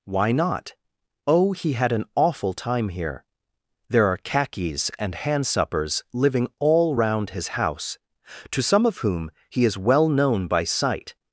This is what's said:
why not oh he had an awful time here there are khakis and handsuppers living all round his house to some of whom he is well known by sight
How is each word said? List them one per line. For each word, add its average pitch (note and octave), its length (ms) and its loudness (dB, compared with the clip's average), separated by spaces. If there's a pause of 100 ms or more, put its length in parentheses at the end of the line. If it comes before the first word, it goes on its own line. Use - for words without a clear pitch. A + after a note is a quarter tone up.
why G2 260 0
not D3 420 -2 (540)
oh F3+ 240 4
he E3+ 220 -2
had A#2+ 180 0
an A2 140 0 (100)
awful C#3 380 0
time A#2 360 -2
here E2 340 -6 (680)
there A2 180 6
are F#2 100 2
khakis G2+ 800 -2
and G2 160 -4
handsuppers F#2+ 920 -2 (100)
living B2+ 340 0 (120)
all D#3+ 360 2
round A2 380 0
his F#2 180 -8
house D#2+ 480 -4 (540)
to C3 100 -2
some G#3 240 2
of A3+ 140 -2
whom E2+ 320 -2 (180)
he B2 160 2
is G#2+ 120 0
well C3 320 2
known C3+ 380 0
by E2+ 160 0
sight - 520 -4 (180)